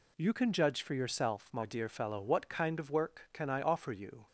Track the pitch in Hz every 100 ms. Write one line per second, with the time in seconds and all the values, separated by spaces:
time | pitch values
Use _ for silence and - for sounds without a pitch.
0 | _ - 175 226 247 180 147 131 - 135
1 | 127 - 123 104 - 123 110 120 110 -
2 | 110 104 101 170 - - 160 165 139 151
3 | 160 - - - 147 135 151 165 - 98
4 | 98 113 -